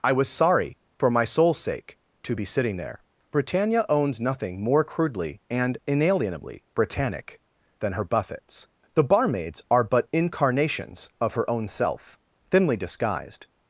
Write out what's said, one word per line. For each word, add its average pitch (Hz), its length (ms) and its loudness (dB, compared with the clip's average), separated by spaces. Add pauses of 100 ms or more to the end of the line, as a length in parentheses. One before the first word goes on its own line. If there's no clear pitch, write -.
I 131 100 2
was 135 140 2
sorry, 143 520 2 (180)
for 127 140 4
my 117 140 2
soul's 160 340 2
sake, - 400 -8 (240)
to 120 120 -2
be 104 120 -4
sitting 113 320 -2
there. 78 260 -10 (280)
Britannia 202 580 0
owns 143 280 2
nothing 110 440 -4
more 135 200 2
crudely 110 680 -4
and 123 360 -2
inalienably 143 800 -2 (100)
Britannic 113 680 -2 (380)
than 98 140 -2
her 95 120 -4
Buffets. - 600 -4 (260)
The 156 100 4
barmaids 131 680 2
are 123 120 6
but 120 280 2
incarnations 147 960 0 (120)
of 113 140 -2
her 117 140 0
own 113 200 -2
self, - 500 -4 (300)
thinly 180 260 4
disguised. 92 720 -6 (240)